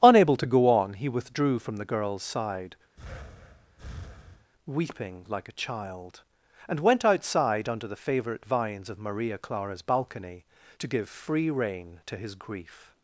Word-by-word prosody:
Unable 210 - +12
to - - -2
go 125 0 +6
on, 100 -5 +5
he 125 +9 -5
withdrew 125 +1 0
from 110 -1 -8
the 105 - -7
girl's 100 -4 -3
side, 95 -6 -5 1.9
weeping 120 - -5
like 100 0 -6
a - - -21
child, 95 -7 -7 0.4
and 170 -4 -3
went 240 +6 +5
outside 155 - +3
under 115 0 -4
the 105 -1 -9
favorite 130 -5 -3
vines 110 -7 -2
of - - -10
Maria 105 0 -4
Clara's 100 -5 -7
balcony 95 -7 -3 0.3
to - - -6
give - - -2
free 160 +1 -1
rein 90 - -4
to 115 - -8
his 105 -1 -10
grief. 95 -3 -13
110 Hz, 145 wpm, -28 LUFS, 100-130 Hz, 1.9 s, Unable